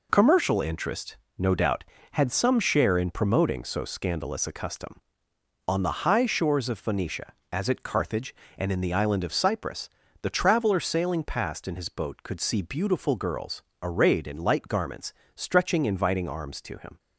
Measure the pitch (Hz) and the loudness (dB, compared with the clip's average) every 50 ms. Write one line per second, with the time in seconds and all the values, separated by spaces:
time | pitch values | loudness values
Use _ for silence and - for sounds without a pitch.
0 | _ _ - 196 214 262 349 359 - - 123 98 71 80 82 - - 71 64 - | _ _ 4 6 8 8 6 6 4 2 2 2 2 0 -2 -4 -4 -6 -6 -6
1 | - - - - _ _ _ - 92 95 92 80 87 71 62 - - _ _ - | -8 -14 -16 -20 _ _ _ 0 2 2 4 4 2 2 0 -2 -6 _ _ -20
2 | - _ - - 143 127 - - - 247 262 240 - - - 151 131 104 90 90 | -20 _ 0 0 0 0 0 0 2 2 2 2 2 2 4 4 4 6 4 4
3 | 90 90 - - 110 101 110 143 170 110 69 64 58 - - 76 62 - - - | 2 0 0 0 2 4 4 4 4 2 0 -4 -6 -6 -6 -6 -6 -6 -8 -4
4 | - 92 87 80 71 71 69 - - - - - - 90 - - - - - - | -2 -2 -2 -2 -4 -6 -4 -4 -4 -6 -6 -6 -8 -8 -6 -8 -12 -14 -14 -18
5 | _ _ _ _ _ _ _ _ _ _ _ _ _ - 95 98 92 85 71 - | _ _ _ _ _ _ _ _ _ _ _ _ _ -2 0 0 0 0 -2 0
6 | - 156 190 233 254 220 - - 170 151 147 143 117 127 117 - _ 113 104 98 | 0 2 2 2 2 0 0 0 0 2 2 0 0 -2 -6 -4 _ -2 -2 0
7 | 90 78 - - - - _ _ _ _ - 92 98 117 127 - _ - - - | -2 -4 -6 -10 -12 -14 _ _ _ _ -6 -2 0 0 -2 -2 _ -2 -2 -2
8 | - - - 113 127 - - - - - - - 95 98 95 92 92 87 87 98 | 0 0 -2 -4 -4 -6 -16 -18 -20 -20 -6 -4 -2 -2 0 0 0 0 2 2
9 | 107 107 104 95 90 80 - - - 190 220 - - - - - - - _ _ | 2 2 2 0 0 -2 -2 0 0 0 0 0 -6 -8 -8 -8 -14 -16 _ _
10 | _ _ _ - - 101 - - - 180 214 233 233 220 196 170 - - - 165 | _ _ _ -6 -6 -4 -2 2 4 4 4 4 4 2 2 2 0 0 0 0
11 | 175 180 180 165 147 - - 123 104 80 76 - - 92 85 90 85 - _ - | 0 2 0 -2 -2 -2 -2 -2 -2 -2 -4 -6 -6 -6 -6 -6 -8 -8 _ -4
12 | 80 71 69 _ _ - 104 87 - - - 104 87 - - 147 196 196 185 - | -6 -6 -6 _ _ -10 -8 -6 -4 -2 -2 -2 -2 -2 -4 -4 0 0 0 0
13 | - 147 127 95 - 90 76 57 50 - - - _ _ _ _ - 90 85 90 | 0 -2 -2 0 -2 -4 -4 -4 -6 -10 -12 -14 _ _ _ _ -6 -4 2 4
14 | 147 185 120 82 71 73 71 78 85 101 131 165 - - - 95 85 69 58 - | 4 4 4 2 -2 -6 -8 -2 0 0 0 0 -2 -4 -2 -2 -2 -4 -8 -12
15 | - - _ _ _ _ _ - - - - 180 180 - - 160 147 110 98 90 | -12 -16 _ _ _ _ _ -14 -8 2 2 2 2 2 0 0 2 0 0 2
16 | 98 90 95 95 90 80 69 80 76 69 67 - _ - - - - - - _ | 0 0 2 0 -2 -4 -6 -6 -8 -8 -10 -12 _ -12 -14 -12 -12 -16 -18 _
17 | _ _ _ | _ _ _